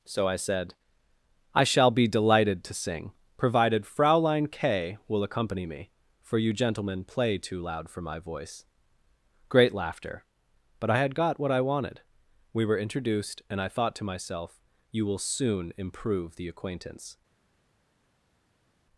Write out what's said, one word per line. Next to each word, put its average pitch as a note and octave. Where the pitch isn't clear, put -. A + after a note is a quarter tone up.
So -
I F#2
said: F#2
"I C#3+
shall C3
be A#2+
delighted G#2+
to -
sing, E2+
provided A2+
Fraulein D3+
K G#2
will G#2+
accompany G2+
me, D2+
For -
you A2
gentlemen G#2
play A2+
too F2+
loud E2
for -
my D#2+
voice." D#2+
Great B2
laughter, E2
but A2
I A2
had C3+
got E3
what C#3
I C3
wanted. C3+
We A2+
were G#2
introduced, A2
and G2
I F#2+
thought A#2
to -
myself: F#2
You A2
will G2
soon G2
improve F#2
the F2+
acquaintance. -